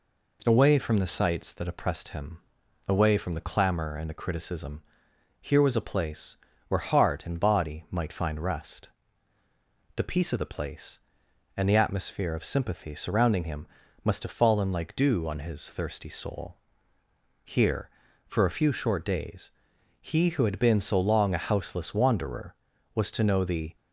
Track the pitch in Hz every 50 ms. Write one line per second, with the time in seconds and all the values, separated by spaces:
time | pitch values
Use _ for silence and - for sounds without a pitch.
0 | _ _ _ _ _ _ _ _ - 120 113 120 135 147 151 139 - - 113 101
1 | 95 90 - - 104 90 85 82 - - - - 85 87 - - - 92 82 -
2 | - - - 78 71 73 82 80 _ _ _ _ _ _ _ _ _ - 98 95
3 | 107 107 107 101 - 92 82 80 - - - 110 98 92 90 82 80 78 76 76
4 | 80 78 80 - - - 82 82 - - 87 80 85 73 73 73 _ _ _ _
5 | _ _ _ _ _ _ _ _ - - 143 143 143 139 117 117 - - - 98
6 | 85 78 76 - - - - _ _ _ _ _ _ _ 95 92 - - - 147
7 | 117 87 71 - - 85 85 85 98 107 107 95 80 78 76 78 - _ 98 90
8 | 80 78 - - 87 78 78 76 80 92 82 78 - - - - - - _ _
9 | _ _ _ _ _ _ _ _ _ _ _ _ _ _ _ _ _ _ _ -
10 | - - - 117 117 - - 92 - - - - 76 71 71 - - - - -
11 | _ _ _ _ _ _ _ _ _ _ _ - 98 98 104 107 107 - 98 95
12 | - - - - 95 85 80 80 - - - 139 131 - - - - 76 73 -
13 | - - 90 110 120 120 104 92 80 78 76 73 73 - _ _ _ _ _ _
14 | _ 110 101 - - - - - 120 113 110 104 98 95 92 85 82 - - -
15 | 139 147 117 87 80 80 78 73 73 82 78 76 - - - - 85 78 - -
16 | - 78 - - - - - - - - - _ _ _ _ _ _ _ _ _
17 | _ _ _ _ _ _ _ _ _ - - 127 113 85 67 - - _ _ _
18 | _ _ _ _ _ _ - 117 98 87 - - 156 151 131 - - 117 104 85
19 | 85 - 95 80 76 78 82 90 - - _ _ _ _ _ _ _ _ _ _
20 | _ - - 156 175 175 160 - 123 104 98 95 123 120 110 104 95 - 104 95
21 | 92 101 110 110 104 98 92 85 - - 110 101 - - - 90 82 - - 104
22 | 120 131 120 87 71 67 60 55 - 90 _ _ _ _ _ _ _ _ _ 110
23 | 101 - - - 110 104 98 95 95 90 87 80 80 78 _ _ _ _